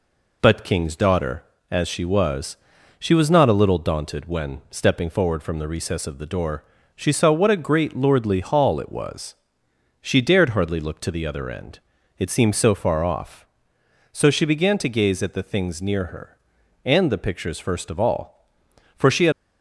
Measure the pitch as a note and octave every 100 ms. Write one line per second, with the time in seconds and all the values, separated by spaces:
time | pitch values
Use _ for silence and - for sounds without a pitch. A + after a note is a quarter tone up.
0 | _ _ _ _ A#2+ G#2 - F#2 E2 D#2
1 | G2+ F2+ C#2 B1 _ _ _ F2+ E2+ -
2 | F2 G2+ E2 C2+ - - _ _ _ _
3 | - E3 D3+ F3 C3 G2+ G2+ F2+ E2 D#2
4 | D2 D2 E2 E2+ C#2+ C2+ _ - G#2 -
5 | E2+ - F2+ D#2+ - D#2+ D2+ E2 - E2
6 | - C#2 E2 F#2 D#2+ D2+ _ _ _ -
7 | D3+ C#3+ E3 D#3 G#3 G#3 C#3 D#3 D3+ -
8 | C#3 C3+ A2 F#2 - D3 C3 D#2 - A#1
9 | G1+ - - _ _ _ _ _ _ _
10 | - C3+ B2 F#3+ D#3 G#2 E2 E2+ D2+ -
11 | - E2+ D#2 C#2+ B1+ G#1 G1+ - _ _
12 | _ _ F#2+ - A2 - A#2 G2+ F#2 D#2
13 | F2 D2+ - - _ _ _ _ _ _
14 | _ - D3 C#3 D#3 D3+ F#3 G3+ C#3 A2+
15 | G#2 F#2 F#2+ - - G#2 F2+ E2+ G2 G2+
16 | F2 - - _ _ _ _ _ B2 D#3
17 | F3 G2+ G#2+ F2 F2 D#2 - F2 - E2
18 | A2+ - - _ _ _ _ _ _ _
19 | C3+ - E3+ - _ _